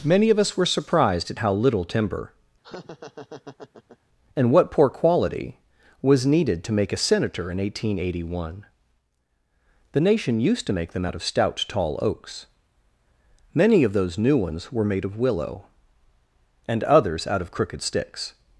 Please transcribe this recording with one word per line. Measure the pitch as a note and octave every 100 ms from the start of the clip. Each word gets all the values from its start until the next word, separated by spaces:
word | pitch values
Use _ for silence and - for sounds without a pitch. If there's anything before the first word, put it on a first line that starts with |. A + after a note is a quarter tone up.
Many | C#3+ F#3+ A3
of | G#3
us | G3+ -
were |
surprised | F3+ - - E3+ A#2 F2 -
at | -
how | A2
little | G2 B2+ G#2+
timber, | E2+ A#2 G#2 - G#1+ _ _ _ - F3+ - D#3+ D3 - C#3 D#3 - C#3 C#3 - _ - _ _ _ -
and | A#2+
what | D#3+ -
poor | - C3+
quality, | - E3 F3 F2+ - - - _ _ _ _
was | C3 C#3
needed | C3 D#3 A#2+ E2+
to | -
make | G#2 G2+
a | - -
Senator | G#3+ A2 - F2+
in | F2+
eighteen | G2+ - A2 G2
eighty | F2+ F2 E2 F2
one. | E2 F#2 - _ _ _ _ _ _ _ _ _ _ _ _
The | C#3+
nation | F3+ A3 - A2+
used | C#3 A#3 -
to |
make | F#2+ E2+
them | F#2
out | F2+
of | F2+
stout, | - - G2 - -
tall | - E2 C#2
oaks. | A2 - - - - _ _ _ _ _ _ _ _ _ _
Many | C#3 G#3+ G#3+
of | A#2
those | G2 F#2 E2+
new | A#2 D3
ones | E2+ D#2 -
were | A#2+
made | G#2 F#2+ F#2+
of | G#2+
willow, | B2+ G2 C2 B1 - _ _ _ _ _ _ _ _ _ -
and | A2+
others | - D3+ G2+ D#2+ -
out | G2
of | F2
crooked | - A2+ C#2+
sticks. | - G2 - - - _ _